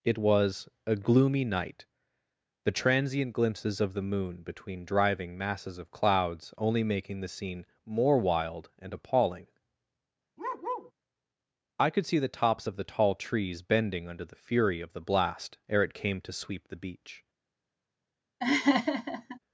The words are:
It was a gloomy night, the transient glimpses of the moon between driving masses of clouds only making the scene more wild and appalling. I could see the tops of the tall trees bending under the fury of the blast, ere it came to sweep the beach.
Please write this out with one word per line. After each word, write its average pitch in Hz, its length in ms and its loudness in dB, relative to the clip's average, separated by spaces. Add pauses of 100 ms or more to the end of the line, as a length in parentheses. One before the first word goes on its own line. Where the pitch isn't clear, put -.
It 113 140 2
was 101 500 4 (200)
a 110 80 2
gloomy 131 500 4
night, 92 400 -4 (760)
the - 80 2
transient 131 640 0
glimpses 110 460 0
of 98 140 0
the 98 80 -4
moon 95 400 -4
between 90 440 -10
driving 95 520 0
masses 95 400 -6
of 87 140 -14
clouds 92 680 0
only 110 260 0
making 101 380 -4
the 95 60 -6
scene 90 400 -10 (180)
more 123 320 2
wild 85 600 0
and 92 140 -10
appalling. 90 540 0 (2250)
I 151 140 0
could 196 140 0
see 165 120 0
the 135 100 0
tops - 400 0
of 98 120 -6
the 98 60 -6
tall 101 300 2
trees 92 480 -4
bending 92 460 0
under 85 160 -10
the 80 120 -16
fury 104 440 0
of 82 140 -12
the 85 60 -8
blast, 90 580 0 (100)
ere 104 160 4
it - 100 -4
came 98 280 -4
to - 100 -14
sweep - 360 -10
the - 80 -12
beach. - 480 -14 (2250)